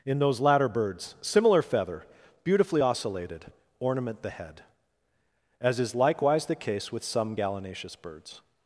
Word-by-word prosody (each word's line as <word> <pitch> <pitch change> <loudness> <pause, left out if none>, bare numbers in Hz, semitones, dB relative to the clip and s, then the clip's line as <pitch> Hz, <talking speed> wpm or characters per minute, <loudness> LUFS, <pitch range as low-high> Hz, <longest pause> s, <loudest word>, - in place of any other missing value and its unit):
In 135 +1 -1
those 140 -4 +2
latter 140 0 +5
birds, 105 -7 -4
similar 215 +1 +5
feather, - - -3 0.4
beautifully 185 -4 +3
ocellated, 95 - -2 0.4
ornament 125 -3 -3
the - - -6
head, - - -14 1.0
as 125 +1 +1
is 120 -2 -2
likewise 145 +3 +3
the 165 - -1
case 105 -10 -6
with 115 -1 -7
some 115 -1 -2
gallinaceous 100 -3 -6
birds. - - -16
125 Hz, 140 wpm, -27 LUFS, 110-145 Hz, 1.0 s, latter